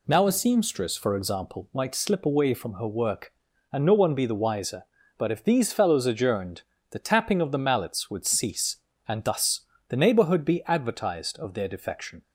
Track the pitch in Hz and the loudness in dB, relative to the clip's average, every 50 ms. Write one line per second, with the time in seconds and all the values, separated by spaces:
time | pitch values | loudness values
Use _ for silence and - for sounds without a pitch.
0 | _ - 147 175 196 196 185 - - 240 247 233 214 - - - 92 82 - - | _ 4 4 4 4 4 2 2 2 2 2 2 2 0 -4 -4 -4 -4 -4 -2
1 | - 107 101 98 95 - 101 95 92 - - 95 92 _ - 135 131 131 - - | -2 0 0 0 -2 -2 -4 -4 -6 -8 -10 -12 -12 _ -4 -4 -4 -4 -4 -4
2 | - - 202 190 - 151 143 147 147 135 120 - - 120 107 87 117 110 104 117 | 0 0 -2 0 0 0 2 2 2 2 0 -2 -4 -10 -8 -6 -6 -6 -2 -2
3 | 117 110 98 - - - _ _ _ _ _ _ _ _ - 139 143 170 208 208 | -2 -2 -2 -4 -10 -20 _ _ _ _ _ _ _ _ -4 0 4 4 6 6
4 | 196 165 143 131 131 113 110 101 113 110 110 104 92 - - 92 - _ _ _ | 6 2 2 0 0 -2 0 0 0 -2 -2 -2 -4 -6 -10 -12 -16 _ _ _
5 | _ _ _ - 113 107 113 - - 202 240 254 226 - - - 208 175 156 135 | _ _ _ -4 -2 -2 -2 -2 2 2 4 4 2 2 2 2 4 6 4 4
6 | 123 127 113 110 127 127 117 98 90 90 85 - _ _ _ _ _ _ - - | 4 0 0 2 2 2 2 0 -4 -8 -12 -14 _ _ _ _ _ _ -14 -12
7 | _ - 214 226 220 - 208 180 165 139 139 135 135 135 127 110 87 78 - - | _ 2 2 2 4 2 0 0 0 0 0 -2 0 2 0 0 0 -4 -6 -8
8 | - - 107 90 - - - - - 104 - - - - - _ _ _ _ _ | -8 -6 -8 -6 -2 -2 -2 0 -2 -2 -4 -4 -4 -4 -6 _ _ _ _ _
9 | _ - 110 107 - - 98 - - - - - _ _ _ _ _ _ 120 127 | _ -6 -6 -2 -2 -2 -2 0 -2 -2 -2 -4 _ _ _ _ _ _ 0 2
10 | 156 226 262 226 208 156 180 175 143 160 170 170 - - 170 160 123 117 107 - | 4 6 6 6 4 4 2 0 2 0 -2 -2 0 -2 -2 0 0 -4 -6 -4
11 | 113 95 87 85 80 - - - 123 101 90 104 98 95 95 92 - - 87 - | -6 -6 -6 -6 -8 -10 -10 -8 -10 -8 -4 -4 -4 -4 -6 -6 -6 -8 -8 -8
12 | - - - 85 _ _ | -12 -14 -16 -18 _ _